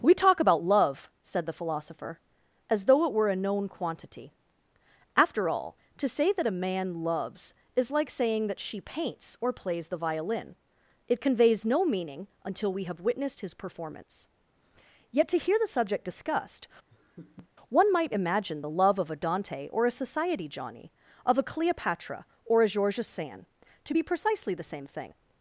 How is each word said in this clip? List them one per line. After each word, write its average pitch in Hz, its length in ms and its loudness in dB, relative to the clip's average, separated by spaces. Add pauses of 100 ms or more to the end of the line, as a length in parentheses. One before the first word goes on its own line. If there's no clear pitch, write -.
"We 320 140 8
talk 381 240 6
about 170 240 4
love," 175 480 4 (100)
said 175 240 -4
the 160 80 -6
Philosopher, 160 680 -8 (500)
"as 208 140 0
though 277 200 8
it 269 80 -2
were 214 160 2
a 190 60 2
known 196 340 -2
quantity. 165 640 -8 (840)
After 226 320 4
all, 85 300 -4 (200)
to 269 120 -2
say 339 240 2
that 320 140 0
a 185 140 -2
man 185 420 -2
loves 156 500 -4 (220)
is 254 160 0
like 294 180 0
saying 220 380 0
that 202 120 -4
she - 220 -8
paints - 600 -6
or 240 120 -2
plays 170 360 -6
the 165 120 -6
violin; 160 540 -4 (520)
it 240 140 0
conveys 233 440 4
no 285 200 2
meaning 180 420 -4 (160)
until 196 300 -4
we 190 140 -4
have 170 160 -8
witnessed 254 400 -2
his 185 120 -8
performance. - 760 -10 (800)
Yet 294 180 2
to 339 100 2
hear 403 200 2
the 440 80 0
subject 208 380 -2
discussed, - 640 -6 (1000)
one 370 240 6
might 330 180 0
imagine 180 500 -2
the 151 100 -8
love 185 280 4
of 160 140 -2
a 156 40 -4
Dante 165 520 -4
or 233 180 0
a 240 60 2
society 277 560 -2
Johnny, 123 440 -10 (320)
of 247 140 4
a 269 60 2
Cleopatra 240 840 -4 (200)
or 226 180 6
a 214 40 6
Georges 202 380 0
Sand, 131 400 -8 (380)
to 294 100 -4
be 320 100 2
precisely 349 520 -2
the 165 180 -8
same 139 140 -10
thing." 123 280 -12 (260)